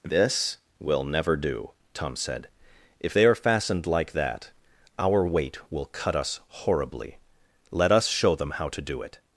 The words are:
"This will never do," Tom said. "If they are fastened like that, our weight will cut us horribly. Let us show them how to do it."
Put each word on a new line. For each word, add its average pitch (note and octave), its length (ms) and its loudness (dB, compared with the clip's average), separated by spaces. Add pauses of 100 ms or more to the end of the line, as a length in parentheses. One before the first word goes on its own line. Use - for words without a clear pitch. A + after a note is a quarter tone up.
"This F2+ 540 2 (220)
will C#2 240 0
never D#2+ 320 0
do," C#2 360 -6 (220)
Tom C2+ 220 -6
said. A#1+ 320 -8 (520)
"If - 160 -6
they G#2 120 6
are A#2 100 6
fastened G#2 500 0
like E2 280 0
that, C2+ 380 -4 (480)
our F#2+ 280 4
weight D#2+ 320 0 (120)
will D2 160 -4
cut - 300 -4
us - 320 -4
horribly. C2 720 -4 (520)
Let F2+ 220 4
us A2 160 6
show F#2 280 2
them D2 160 -6
how D#2 180 -4
to - 120 -8
do C2+ 200 -6
it." - 160 -14 (180)